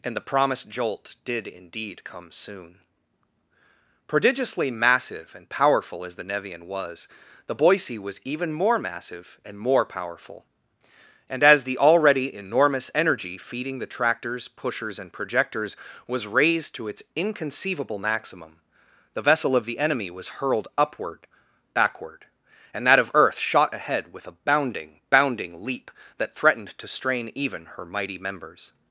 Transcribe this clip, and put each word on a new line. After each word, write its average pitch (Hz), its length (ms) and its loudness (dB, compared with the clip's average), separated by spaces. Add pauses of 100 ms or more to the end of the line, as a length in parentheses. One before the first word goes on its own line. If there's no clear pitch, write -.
And 117 140 -6
the - 40 -4
promised 135 480 0
jolt 113 460 -4 (100)
did 117 220 -4
indeed 92 560 -12
come 87 280 -14
soon. 90 480 -12 (1300)
Prodigiously 185 640 2
massive 113 640 0
and 90 120 -18
powerful 113 560 2
as 90 120 -10
the 92 80 -12
Nevian 92 440 -8
was, 90 400 -8 (380)
the 123 100 -6
Boise 156 440 2
was 98 260 -8
even 156 260 -4
more 196 280 0
massive 90 680 -10
and 104 140 -14
more 120 260 4
powerful; 87 600 -10 (840)
and 131 140 0
as 147 220 8
the 131 120 -4
already 143 560 6
enormous 127 600 0
energy 135 420 0
feeding 127 400 -8
the 113 80 -6
tractors, 120 640 -2
pushers, 110 500 -6
and 92 160 -12
projectors 107 640 -2 (300)
was 120 200 -4
raised 151 480 2
to 113 120 -8
its 104 160 -10 (120)
inconceivable 165 840 -6
maximum, 95 640 -6 (520)
the 110 80 -4
vessel 139 340 4
of 117 100 2
the 117 140 -6
enemy 135 300 -2
was 90 300 -12
hurled 123 280 0 (120)
upward, 92 480 -2 (480)
backward; 87 500 0 (480)
and 120 140 0
that 131 120 10
of 117 140 0
earth 143 240 6
shot - 340 2
ahead 107 400 -6
with 92 160 -14
a 85 80 -14
bounding 110 680 -2 (100)
bounding 101 520 2
leap 123 280 -8 (260)
that - 180 -4
threatened 113 340 2 (100)
to - 80 -14
strain 123 480 -4
even 101 300 -6
her 90 200 -14
mighty 98 320 -6
members. 87 540 -10 (180)